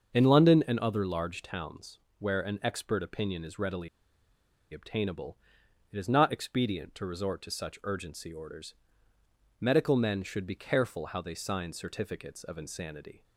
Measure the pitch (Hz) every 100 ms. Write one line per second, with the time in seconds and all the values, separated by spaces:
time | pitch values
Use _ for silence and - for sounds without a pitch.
0 | _ 123 131 147 165 160 139 117 113 104
1 | 95 85 85 87 - 92 76 - - -
2 | _ _ 101 98 90 104 120 - - 104
3 | 85 - 101 90 80 - 98 92 85 _
4 | _ _ _ _ _ _ _ 76 - 110
5 | 101 82 69 - _ _ _ _ _ 104
6 | 95 135 151 127 - 131 120 90 - -
7 | 95 87 98 85 - - 85 - 101 95
8 | 85 - - 80 78 80 - _ _ _
9 | _ _ _ _ _ _ 113 131 - 131
10 | 110 98 92 107 92 95 - 135 123 -
11 | 78 92 85 82 - 95 87 - 90 -
12 | - 87 71 - - 85 90 - 82 76
13 | 78 - _